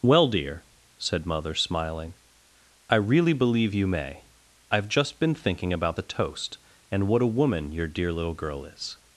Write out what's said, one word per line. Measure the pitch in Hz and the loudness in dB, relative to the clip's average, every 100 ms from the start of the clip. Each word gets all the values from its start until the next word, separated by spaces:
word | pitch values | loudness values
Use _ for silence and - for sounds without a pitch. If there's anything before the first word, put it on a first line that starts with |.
"Well, | 123 156 147 | 8 6 6
dear," | 101 69 80 - _ _ _ | 2 -4 -10 -16 _ _ _
said | - 87 82 | -4 -2 -2
Mother, | 80 80 | -4 -2
smiling, | 80 - 85 80 80 80 - _ _ _ _ _ _ - | -4 -2 -2 -4 -6 -10 -14 _ _ _ _ _ _ 2
"I | |
really | 113 104 151 170 | 2 6 4 4
believe | 151 123 117 110 | 2 2 4 2
you | 101 | 2
may. | 98 87 69 71 - _ _ _ _ | 0 0 -4 -12 -20 _ _ _ _
I've | 107 104 | -2 0
just | 143 143 - | -2 -2 -2
been | 160 | -2
thinking | 156 - 87 90 | 0 -2 -2 -2
about | 85 85 | 0 -2
the | 80 | -2
toast, | - - 82 76 - - _ - _ | -8 -4 -4 -4 -12 -12 _ -20 _
and | 98 98 | -2 2
what | 117 | 2
a | 123 | 2
woman | 113 147 87 73 | 2 0 0 -4
your | 82 82 | -4 -4
dear | 78 87 | -2 -2
little | 82 85 | -2 -4
girl | 78 78 69 | -6 -8 -8
is." | 73 - - - _ | -12 -14 -14 -14 _